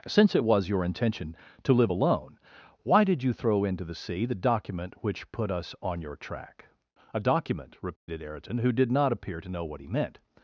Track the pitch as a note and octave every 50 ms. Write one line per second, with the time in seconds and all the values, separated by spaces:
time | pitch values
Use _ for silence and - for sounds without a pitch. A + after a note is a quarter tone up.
0 | - - - G3+ A3 G3+ - D#3+ B2 A2 A2 G2+ F#2+ F2 G#2 F#2 F2+ F2+ F2 -
1 | B2 A2+ A2 - F2 D#2+ E2 - - - - - _ - B2+ A#2+ A#2+ G2 F2+ F#2
2 | B2+ F3 C3+ D#2+ - C#2 - _ _ - - - - - _ _ _ A#2 D#3 G#3
3 | G#3+ F#3 F#3 C3+ B2 C3 A2+ - - A#2 G#2+ G2+ G2+ G2 F#2+ E2+ F2+ E2 E2+ -
4 | - - F2+ F2+ A2+ B2 B2 F#2+ F2+ B2+ A#2 G#2+ - - F#2 F2 F2 F2+ - -
5 | - G#2+ G2 - - _ - - A2 F#2+ F#2 F2 E2 - - _ - F#2+ F2 E2+
6 | D#2+ D2 C#2+ - - - F2 - - - - - - _ _ _ _ _ _ _
7 | _ _ - A2 F#2+ B2 C#3+ E3 D#3+ - A2 D#2 C2 - - - - F#2 F2 _
8 | _ - E2 D#2+ D#2+ D2+ D2+ D2+ - - A2 A#2+ A2+ B2 A#2 B2 C3 A#2 B2 C#3
9 | C#3+ C3+ A#2+ - - - E2+ E2 F2 F#2 F#2 F2 E2+ D#2 D2+ C#2+ - D2+ G#2 D3
10 | C3 C#2+ - - _ _ _ -